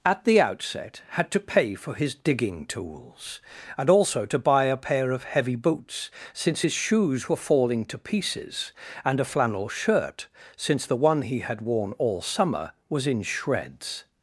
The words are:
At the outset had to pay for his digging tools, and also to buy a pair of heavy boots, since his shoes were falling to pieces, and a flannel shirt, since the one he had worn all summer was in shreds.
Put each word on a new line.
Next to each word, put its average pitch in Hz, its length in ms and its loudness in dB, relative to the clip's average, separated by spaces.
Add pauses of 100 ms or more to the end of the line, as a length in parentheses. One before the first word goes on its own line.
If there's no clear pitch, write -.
At 196 220 2
the 220 160 8
outset - 680 -4
had - 200 -2
to 196 100 0
pay 127 360 2
for - 180 -10
his 139 220 -2
digging 110 500 -2
tools, - 760 -12 (380)
and 139 100 0
also 175 380 4
to - 140 0
buy 135 240 4
a 135 120 2
pair 131 360 0
of 131 140 -4
heavy 127 300 0
boots, - 540 -2 (240)
since - 280 -2
his 160 140 0
shoes 170 560 2
were - 60 2
falling 120 520 2
to - 120 -12
pieces, - 760 -4 (320)
and 135 140 2
a 135 60 0
flannel 110 440 0
shirt, - 600 -2 (280)
since - 300 -2
the 131 80 0
one 147 280 4
he 117 180 -4
had 110 200 -6
worn 110 380 -2
all 101 240 0
summer 101 480 -2 (180)
was 143 200 -2
in 107 160 0
shreds. - 800 -4 (180)